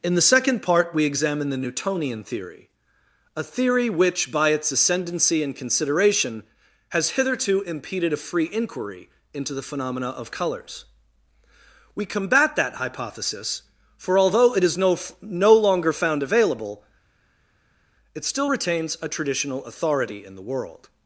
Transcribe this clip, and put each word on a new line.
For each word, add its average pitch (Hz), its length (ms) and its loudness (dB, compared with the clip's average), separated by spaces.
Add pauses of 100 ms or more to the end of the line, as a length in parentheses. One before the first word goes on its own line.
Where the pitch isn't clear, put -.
In 175 120 2
the 175 60 4
second 254 420 4
part 170 320 2
we 156 100 4
examine 147 460 -2
the 131 100 -4
Newtonian 127 600 -4
theory; 92 460 -10 (680)
a 156 80 -4
theory 247 440 2
which 180 440 2
by 151 180 4
its 151 220 0
ascendancy 170 720 0
and 139 120 -6
consideration 139 880 0 (480)
has 170 220 0
hitherto 247 500 0
impeded 170 500 -4
a 147 60 0
free 165 340 -2
inquiry 113 580 -6 (220)
into 143 220 -6
the 135 80 -6
phenomena 127 480 -4
of 127 220 -10
colours. - 540 -6 (1080)
We 202 140 -6
combat 254 480 2
that 135 200 -2
hypothesis, 113 840 -8 (340)
for 185 220 0
although 220 380 6
it 190 80 4
is 165 120 0
no 180 220 2 (240)
no 202 320 6
longer 190 400 4
found 151 300 -2
available, 131 600 0 (1300)
it - 120 -8
still 277 260 0
retains 170 500 -2
a 160 100 -6
traditional 139 560 -4
authority 117 600 -2
in 98 100 -16
the 95 140 -14
world. 113 400 -8 (160)